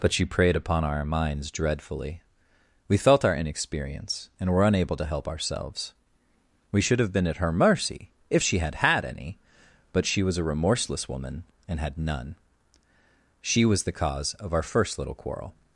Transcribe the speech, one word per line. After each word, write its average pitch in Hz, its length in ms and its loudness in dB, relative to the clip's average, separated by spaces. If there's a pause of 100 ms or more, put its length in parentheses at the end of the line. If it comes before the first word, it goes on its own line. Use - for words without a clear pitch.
But 104 100 4
she 92 140 2
preyed 87 300 4
upon 80 280 0
our 73 220 -2
minds 76 460 -2
dreadfully. 76 720 -4 (640)
We 101 100 2
felt 139 260 6
our 92 120 4
inexperience, 73 920 -6 (100)
and 92 120 0
were 92 140 6
unable 92 320 2
to 78 80 -4
help 73 220 -4
ourselves. - 680 -8 (800)
We 104 100 4
should 120 160 2
have 110 160 0
been 92 140 2
at 80 100 -2
her 82 160 0
mercy, 160 580 0 (180)
if 165 120 4
she - 160 0
had 82 180 -2
had 135 300 2
any; 69 320 -12 (560)
but 92 140 2
she - 160 0
was 92 160 0
a 85 40 -2
remorseless 80 640 0
woman, 65 360 -8 (240)
and 82 120 -4
had 76 200 -4
none. 73 360 -4 (1040)
She - 220 2
was 107 200 4
the 92 80 -4
cause 71 480 -4
of 87 140 -6
our 80 100 2
first - 340 -2
little 69 160 -6
quarrel. - 400 -10 (220)